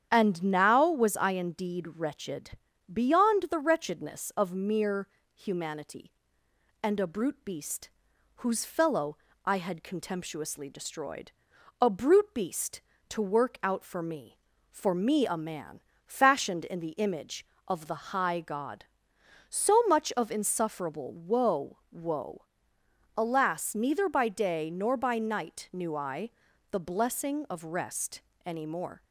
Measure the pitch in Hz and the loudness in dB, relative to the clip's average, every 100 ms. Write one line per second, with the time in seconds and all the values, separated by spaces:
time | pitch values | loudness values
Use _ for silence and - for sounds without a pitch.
0 | _ 233 214 170 190 185 202 247 330 302 | _ 4 4 2 2 4 6 6 6 4
1 | 220 - 190 185 175 160 180 180 165 151 | 2 2 0 0 -4 -4 -6 -6 -8 -6
2 | 156 - - 139 - - _ _ - 180 | -6 -4 -8 -10 -10 -20 _ _ -8 -2
3 | 247 339 427 415 349 339 285 320 - 156 | 4 6 6 4 0 -2 2 2 0 -8
4 | 147 131 - - 190 185 196 214 208 196 | -8 -10 -8 -2 -2 0 -2 0 0 -2
5 | 196 _ _ _ - 175 160 151 147 - | -6 _ _ _ -6 -4 -4 -8 -12 -16
6 | - _ _ _ _ _ _ _ 214 208 | -20 _ _ _ _ _ _ _ -2 0
7 | 180 180 262 - - 170 - - - _ | -2 0 -2 -2 -10 -8 -8 -10 -10 _
8 | _ _ _ _ 247 226 - - 320 196 | _ _ _ _ -2 -2 -2 2 2 2
9 | 147 - _ _ - 196 175 165 - 180 | -2 -8 _ _ -2 -2 -2 -8 -8 -10
10 | - 185 - 160 151 - 139 - - - | -6 -8 -6 -8 -8 -8 -12 -10 -12 -8
11 | 139 78 - _ _ _ - _ 240 185 | -8 -10 -14 _ _ _ -20 _ 2 4
12 | 254 392 403 247 175 - - - _ _ | 8 8 6 -4 -4 -4 -8 -10 _ _
13 | _ - 196 220 247 - 190 190 - 180 | _ -4 2 2 2 0 -2 -2 -6 -6
14 | 165 156 110 _ _ _ _ - 208 175 | -6 -8 -14 _ _ _ _ -2 0 2
15 | 220 302 240 165 160 156 104 - _ _ | 2 4 2 0 -4 -8 -12 -18 _ _
16 | _ - 269 277 - 175 - 180 165 156 | _ 4 6 6 0 -4 -4 -6 -6 -2
17 | 214 160 147 - - _ - 180 160 156 | -2 -2 -8 -14 -16 _ -6 -6 -6 -10
18 | - 196 180 175 165 147 135 104 - _ | -4 -2 0 0 -4 -8 -8 -12 -18 _
19 | _ _ _ - _ - - 427 466 311 | _ _ _ -20 _ 0 6 6 8 4
20 | - - 226 214 202 - 220 - 170 151 | 2 -2 -2 -2 -2 0 -2 -2 -6 -6
21 | 123 175 170 240 240 156 135 - _ 170 | -10 -12 -2 2 4 2 -4 -14 _ -8
22 | 165 147 76 - _ _ _ _ _ _ | -4 -4 -4 -12 _ _ _ _ _ _
23 | _ - 226 262 240 165 - 208 247 311 | _ -2 2 4 2 0 -4 0 0 2
24 | 392 285 233 190 196 160 160 175 208 262 | 2 2 0 0 0 0 -2 -2 -2 0
25 | 254 233 220 214 160 - - 180 175 151 | 0 0 0 -2 -6 -12 -12 -6 -4 -4
26 | 139 139 220 _ _ _ _ 196 170 185 | -4 -6 -8 _ _ _ _ -6 -4 0
27 | 240 - 285 294 285 175 160 175 117 - | 0 0 -4 -4 -6 -8 -6 -6 -6 -6
28 | - - _ _ 180 165 156 170 160 - | -8 -10 _ _ -10 -8 -6 -6 -8 -10
29 | _ | _